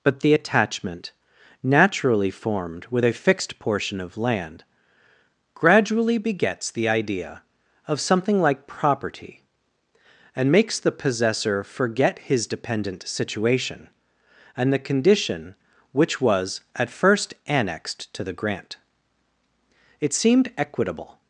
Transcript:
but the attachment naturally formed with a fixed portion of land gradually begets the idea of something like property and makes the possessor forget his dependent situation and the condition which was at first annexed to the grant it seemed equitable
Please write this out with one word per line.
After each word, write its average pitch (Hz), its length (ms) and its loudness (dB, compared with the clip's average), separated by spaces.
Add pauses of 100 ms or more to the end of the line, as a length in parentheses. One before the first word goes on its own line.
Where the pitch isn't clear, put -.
but 135 180 0
the 151 120 4
attachment 107 800 -2 (500)
naturally 131 680 2
formed 90 600 -6
with 120 160 2
a 117 80 4
fixed - 460 -2
portion 101 420 -4
of 92 180 -10
land 101 460 -4 (920)
gradually 220 640 2
begets 180 520 -4
the 113 180 -2
idea 101 540 -2 (460)
of 151 120 -2
something 190 400 2
like 143 280 0
property - 720 -4 (960)
and 135 160 2
makes 220 260 2
the 165 140 0
possessor 110 720 -2
forget 131 560 -2
his 120 260 -2
dependent 101 600 -6
situation 117 800 -2 (680)
and 127 160 0
the 135 60 2
condition 131 760 0 (360)
which 151 280 2
was 98 400 0 (160)
at 120 140 -2
first - 440 0 (140)
annexed 104 680 -4
to - 80 -10
the 92 120 -6
grant 101 420 -6 (1200)
it 147 140 -2
seemed 254 460 2
equitable 90 720 -4